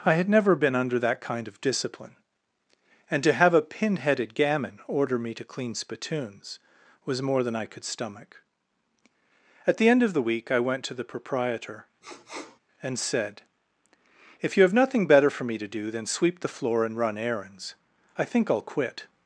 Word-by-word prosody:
I -, -, +5 dB
had 180 Hz, +3 st, +1 dB
never 205 Hz, -3 st, +6 dB
been 150 Hz, -4 st, +2 dB
under 125 Hz, 0 st, 0 dB
that 120 Hz, -1 st, 0 dB
kind 115 Hz, -1 st, -6 dB
of 100 Hz, -1 st, -16 dB
discipline, -, -, -3 dB, 1.0 s
and 145 Hz, -, 0 dB
to 150 Hz, -, +6 dB
have 175 Hz, +2 st, +6 dB
a 160 Hz, -, +7 dB
pin 195 Hz, +6 st, -2 dB
headed 135 Hz, -8 st, -1 dB
gamin 145 Hz, -7 st, 0 dB
order 140 Hz, -4 st, 0 dB
me 115 Hz, -1 st, -7 dB
to -, -, -11 dB
clean 125 Hz, -5 st, -9 dB
spittoons 115 Hz, -3 st, -7 dB, 0.5 s
was 130 Hz, -2 st, -3 dB
more 135 Hz, -1 st, +1 dB
than 120 Hz, -2 st, -4 dB
I 110 Hz, -2 st, -5 dB
could -, -, -16 dB
stomach. -, -, -8 dB, 1.3 s
At -, -, +4 dB
the 225 Hz, +1 st, +6 dB
end 245 Hz, +1 st, +6 dB
of 225 Hz, -6 st, +2 dB
the 145 Hz, -, +2 dB
week 115 Hz, 0 st, -3 dB
I 125 Hz, -2 st, +3 dB
went 130 Hz, +2 st, -2 dB
to -, -, -6 dB
the 120 Hz, -1 st, -7 dB
proprietor, 125 Hz, -3 st, -6 dB, 1.0 s
and -, -, -5 dB
said, -, -, -2 dB, 1.0 s
"If -, -, -2 dB
you -, -, +11 dB
have 185 Hz, +3 st, +6 dB
nothing 250 Hz, -6 st, +4 dB
better 145 Hz, -2 st, +8 dB
for 135 Hz, -, -7 dB
me 115 Hz, -2 st, -4 dB
to 105 Hz, -1 st, -8 dB
do 110 Hz, +1 st, -7 dB
than 115 Hz, -1 st, -7 dB
sweep 175 Hz, -, 0 dB
the -, -, -5 dB
floor 115 Hz, 0 st, 0 dB
and 115 Hz, +1 st, -6 dB
run 110 Hz, -3 st, -1 dB
errands, 100 Hz, -4 st, -6 dB, 0.4 s
I -, -, +1 dB
think 235 Hz, -3 st, 0 dB
I'll -, -, +2 dB
quit." -, -, -5 dB
130 Hz, 185 wpm, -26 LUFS, 115-160 Hz, 1.3 s, you